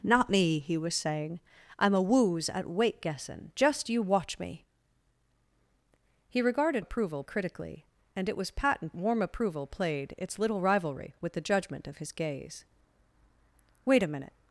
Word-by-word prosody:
"Not 240 +2 +6
me," 175 -5 +4
he 165 +3 -2
was 165 +1 -2
saying. 155 +2 -2 0.4
"I'm 200 0 +5
a 190 - +5
wooz 185 -7 +4
at 185 0 -5
weight 220 +6 +1
guessin'. 165 +2 -7
Just 290 0 +3
you 235 0 +2
watch 195 -2 +1
me." - - -10 1.6
He 250 - +1
regarded 245 - +2
approval 175 - -4
critically, 180 -3 -6 0.3
and 190 0 -3
it 220 - -1
was 190 -2 -3
patent 275 - -1
warm 220 +4 +1
approval 180 - -2
played 145 -4 -4
its 185 +1 -7
little 220 -1 0
rivalry 180 -8 +1
with 170 0 -5
the 170 - -3
judgment 195 +3 -1
of 140 - -13
his 155 - -8
gaze. 155 -5 -7 1.2
"Wait 260 -1 +7
a 190 - +2
minute." 145 -2 -9
185 Hz, 155 wpm, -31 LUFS, 160-220 Hz, 1.6 s, Wait